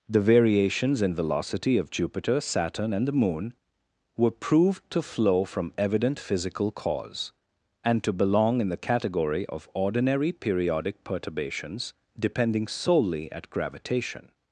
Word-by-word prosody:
The 110 0 +5
variations 115 +3 +5
in 95 -4 +1
velocity 80 -2 0
of - - -2
Jupiter, - - -1
Saturn, 100 +6 -2
and 120 +7 0
the - - 0
moon, 100 - 0 0.6
were 115 0 +4
proved 165 - +2
to 170 - 0
flow 100 -9 +2
from 90 -2 -5
evident 110 +7 +1
physical 100 +2 -2
cause, - - -5 0.5
and 115 -2 +2
to 110 - +1
belong 110 +6 +3
in 100 -5 0
the 85 - -3
category 90 -10 -1
of - - -10
ordinary 125 - +1
periodic 90 - -2
perturbations 70 - -5 0.2
depending 110 -3 0
solely 90 - +1
at - - -11
gravitation. 125 -1 -4
110 Hz, 130 wpm, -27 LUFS, 95-120 Hz, 0.6 s, The